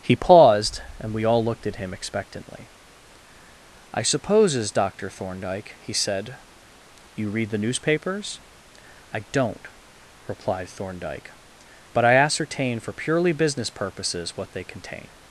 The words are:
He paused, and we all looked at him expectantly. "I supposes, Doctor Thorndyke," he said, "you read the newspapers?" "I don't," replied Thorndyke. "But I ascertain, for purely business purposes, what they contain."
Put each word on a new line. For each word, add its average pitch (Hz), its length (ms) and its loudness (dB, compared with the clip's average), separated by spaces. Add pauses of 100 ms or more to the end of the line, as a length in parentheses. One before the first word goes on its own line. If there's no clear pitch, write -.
He - 140 4
paused, 120 640 8 (180)
and 107 140 -6
we 110 100 -2
all 113 220 4
looked 113 220 -4
at 101 80 -4
him 92 180 -8
expectantly. - 760 -10 (1200)
"I 107 80 -2
supposes, 147 720 2
Doctor 95 380 -2
Thorndyke," 95 720 -8
he - 140 -10
said, 104 420 -2 (800)
"you 107 140 -4
read 107 220 -2
the 107 80 -2
newspapers?" 156 800 -2 (760)
"I 110 80 -4 (100)
don't," 127 360 -2 (600)
replied 92 420 -6
Thorndyke. 90 600 -10 (640)
"But 120 100 4
I 120 120 8
ascertain, 135 640 2
for 107 140 -10
purely 170 380 0
business 143 380 -2
purposes, 92 680 -6
what 95 180 -8
they 92 100 -10
contain." - 460 -14 (220)